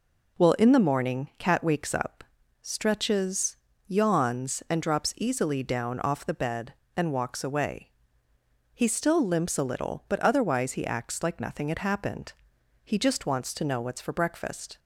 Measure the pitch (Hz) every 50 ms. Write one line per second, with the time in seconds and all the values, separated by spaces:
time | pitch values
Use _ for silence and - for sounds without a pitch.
0 | _ _ _ _ _ _ _ - 180 165 - - 220 240 277 269 202 151 135 131
1 | 123 127 127 127 143 - _ _ - 190 170 - - 165 151 143 - - - -
2 | - - _ _ - _ _ _ _ _ _ _ _ - - - - 214 214 208
3 | - - 214 196 190 185 196 - - - - _ _ _ _ _ _ - 185 202
4 | 214 214 196 156 131 120 120 123 131 135 - - - _ 170 170 - 165 151 151
5 | - - - - 196 240 254 - 196 156 143 135 127 - 127 123 120 120 127 -
6 | - 139 143 - - - 165 _ 135 120 117 117 117 117 - _ _ _ _ 180
7 | 175 165 139 127 123 127 - - - 135 139 147 139 90 64 - - _ _ _
8 | _ _ _ _ _ _ _ _ _ _ _ _ _ _ _ - 240 220 - -
9 | - 294 320 349 254 185 175 165 170 180 - - 139 123 - - - - - -
10 | _ _ - - - 202 247 285 240 175 135 123 127 131 - 160 - - 120 117
11 | - - - - - 165 - - 113 117 - - 147 147 165 - - 196 202 202
12 | - 113 101 - - - - _ _ _ _ _ _ _ _ _ _ - 220 202
13 | 247 269 254 - - 156 135 131 123 - - - 165 143 131 120 117 123 - -
14 | - - 147 - 170 170 - - - - - - - - - _ _